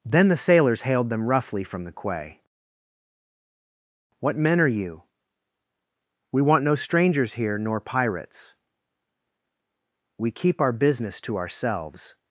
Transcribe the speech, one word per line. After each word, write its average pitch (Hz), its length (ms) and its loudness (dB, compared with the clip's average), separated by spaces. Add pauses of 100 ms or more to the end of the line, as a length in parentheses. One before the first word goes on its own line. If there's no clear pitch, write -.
Then 170 260 4
the 175 80 4
sailors 147 440 4
hailed 127 280 0
them 110 180 -2
roughly 123 360 0
from 92 200 -8
the 85 100 -12
quay: 78 480 -8 (1800)
"What 135 160 -2
men 156 240 2
are 147 140 4
you? 90 300 -6 (1300)
we 131 100 2
want 143 220 4
no 147 100 2
strangers 151 600 0
here, 104 260 -4
nor 110 200 -2
pirates. - 760 -6 (1600)
We 113 140 -2
keep - 280 -2
our 135 120 2
business 120 500 -2
to 107 160 -6
ourselves." 90 800 -6 (160)